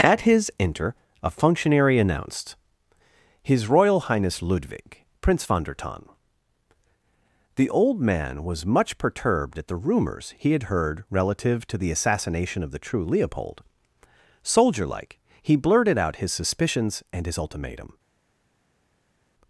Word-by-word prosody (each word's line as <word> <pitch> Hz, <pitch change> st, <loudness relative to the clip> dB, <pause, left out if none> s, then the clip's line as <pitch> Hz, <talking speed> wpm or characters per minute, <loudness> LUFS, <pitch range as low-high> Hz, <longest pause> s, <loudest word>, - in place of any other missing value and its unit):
At 215 Hz, +4 st, +7 dB
his 225 Hz, -2 st, +4 dB
"Enter" 90 Hz, -6 st, -2 dB, 0.3 s
a -, -, -1 dB
functionary 145 Hz, -5 st, +4 dB
announced: 95 Hz, -9 st, -2 dB, 0.9 s
"His 125 Hz, -6 st, +2 dB
Royal 185 Hz, -, +5 dB
Highness 95 Hz, -7 st, 0 dB
Ludwig, 90 Hz, +1 st, -6 dB, 0.2 s
Prince -, -, +1 dB
von -, -, +1 dB
der -, -, -9 dB
Tann!" -, -, -11 dB, 1.5 s
The 135 Hz, 0 st, +2 dB
old 255 Hz, -2 st, +2 dB
man 75 Hz, -, -1 dB
was 85 Hz, -3 st, -6 dB
much -, -, +1 dB
perturbed 75 Hz, +2 st, -2 dB
at 75 Hz, -, -11 dB
the 90 Hz, -1 st, -7 dB
rumors -, -, -1 dB
he 145 Hz, -, +2 dB
had 110 Hz, -10 st, -2 dB
heard 80 Hz, 0 st, -2 dB
relative 100 Hz, +5 st, -1 dB
to 115 Hz, -, -5 dB
the 90 Hz, -3 st, -3 dB
assassination 90 Hz, +1 st, -1 dB
of 75 Hz, -, -9 dB
the 75 Hz, -, -10 dB
true -, -, -4 dB
Leopold. -, -, -3 dB, 0.8 s
Soldier 235 Hz, +2 st, +3 dB
like, -, -, -11 dB, 0.2 s
he 155 Hz, -, +3 dB
blurted 205 Hz, -, +4 dB
out 80 Hz, -1 st, -1 dB
his -, -, -4 dB
suspicions 120 Hz, -, -1 dB
and 90 Hz, -1 st, -6 dB
his 85 Hz, -, -4 dB
ultimatum. 70 Hz, -4 st, -9 dB
100 Hz, 135 wpm, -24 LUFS, -, 1.5 s, At